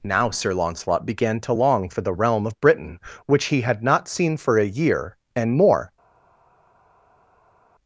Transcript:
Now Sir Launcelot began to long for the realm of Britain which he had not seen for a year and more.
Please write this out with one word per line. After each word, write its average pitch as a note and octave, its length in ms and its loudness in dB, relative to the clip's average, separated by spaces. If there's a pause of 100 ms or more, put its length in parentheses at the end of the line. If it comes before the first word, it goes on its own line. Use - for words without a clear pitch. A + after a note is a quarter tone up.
Now G#2 280 0
Sir F#2+ 240 -2
Launcelot E2+ 500 -2
began A2+ 360 -2
to B2 120 -4
long A#2 380 2
for - 120 -6
the F#2 120 -2
realm G#2+ 340 0
of A2 140 -8
Britain B2+ 400 2 (240)
which C#3+ 220 2
he C3+ 160 0
had A2 200 -2
not C#3+ 240 0
seen D#3+ 300 -2
for A#2 200 0
a G#2+ 60 4
year G2+ 540 -2 (180)
and A#2 220 0
more. D#3 340 4 (1900)